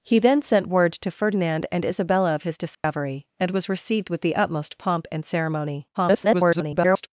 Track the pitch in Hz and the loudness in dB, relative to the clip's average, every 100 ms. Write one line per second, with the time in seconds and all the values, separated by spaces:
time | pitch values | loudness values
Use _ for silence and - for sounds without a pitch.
0 | - 226 233 285 - 208 185 185 175 - | 4 4 6 2 2 0 2 2 2 0
1 | 190 - 214 202 170 160 - 180 170 180 | -8 -2 -2 0 -2 -2 -4 -2 -2 -2
2 | 175 190 185 151 175 160 165 - 156 151 | 0 2 2 0 -4 -6 -8 -4 -4 -4
3 | 143 135 - _ 180 190 180 190 - 220 | -6 -8 -12 _ -2 -2 -2 -4 -2 -2
4 | 190 170 170 - 208 156 147 - 190 170 | -2 -2 0 0 0 -2 -6 -6 -2 -2
5 | - 160 - 175 160 156 147 143 - - | -4 -8 -4 -2 -2 -2 -4 -6 -8 -2
6 | 180 196 202 185 175 165 151 160 175 190 | 2 4 4 4 4 2 0 2 2 2
7 | - | -2